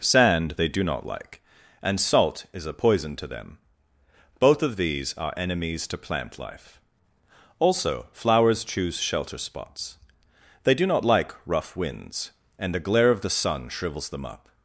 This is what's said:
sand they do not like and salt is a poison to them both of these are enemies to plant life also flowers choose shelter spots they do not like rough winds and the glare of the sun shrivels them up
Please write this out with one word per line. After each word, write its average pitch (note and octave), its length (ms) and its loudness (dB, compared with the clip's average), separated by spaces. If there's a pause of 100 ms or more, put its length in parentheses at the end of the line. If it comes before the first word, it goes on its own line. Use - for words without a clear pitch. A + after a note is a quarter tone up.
sand F2 560 4
they E2+ 100 2
do F#2+ 160 -2
not C#2+ 240 -2
like - 340 -12 (420)
and G2 180 -2
salt - 520 2
is E2+ 140 -10
a D2+ 60 -6
poison D#2 440 2
to D2 100 -12
them A1+ 320 -14 (800)
both D3 240 6
of C3 140 -2
these D2+ 400 -2
are D#2 200 -6
enemies E2+ 520 -4
to F2 100 -8
plant C2+ 400 -8
life - 420 -16 (800)
also E2 540 0
flowers A2+ 520 4
choose F2 340 -4
shelter - 400 -4
spots - 600 -12 (680)
they C3+ 100 6
do D#3+ 120 2
not F3 180 0
like G#2 300 2 (120)
rough D#2+ 300 -4
winds A#1+ 560 -8 (260)
and F#2 160 -4
the F2+ 60 -2
glare A#2 300 4
of A2 100 2
the F#2+ 100 -4
sun C#2 380 -2
shrivels D2+ 400 -8
them C#2 180 -8
up - 240 -16 (140)